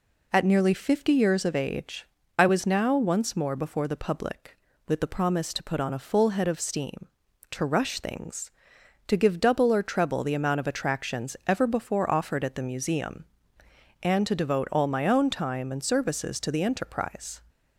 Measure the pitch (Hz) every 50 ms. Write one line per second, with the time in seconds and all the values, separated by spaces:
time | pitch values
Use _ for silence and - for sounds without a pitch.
0 | _ _ _ _ _ _ - 190 185 190 196 196 190 190 190 - - - 285 294
1 | - - 294 269 226 196 190 185 - 180 160 139 135 135 - 139 - - - -
2 | - _ _ _ _ _ _ - 180 185 190 180 - 190 190 196 214 247 277 285
3 | 240 180 170 202 220 - - 175 151 139 135 135 156 151 - 156 147 147 151 -
4 | - - 151 - - - - _ _ - _ _ _ _ _ _ _ - 156 156
5 | - - - - 185 180 180 170 165 - - - - - 165 147 135 135 135 131
6 | - - - 208 220 226 196 202 185 175 160 - - - - - 139 - - -
7 | - _ _ _ _ _ _ _ - _ - - 151 139 143 190 262 - - -
8 | - - - - - - - - - - _ _ _ _ - - - - _ _
9 | _ - 214 175 220 208 180 170 208 233 254 - 247 233 226 208 196 - - 196
10 | 175 143 139 127 127 143 147 143 147 147 143 143 139 147 - - - 139 135 135
11 | - - - 123 117 135 - - _ - 190 - 262 233 233 226 - - 208 202
12 | 190 - - 156 - - 160 139 135 131 - 135 131 127 127 131 - - 165 151
13 | - - - - - _ _ _ _ _ _ _ - _ _ _ _ _ _ _
14 | - 180 185 196 208 - 202 160 160 139 143 135 131 - - 151 143 143 135 131
15 | 139 175 240 269 277 277 - - 175 131 127 127 127 131 131 139 - - 247 269
16 | 262 - 147 - - - 135 - - 151 143 156 175 233 262 - - - - -
17 | - - - - - - - - _ _ _ _ _ _ _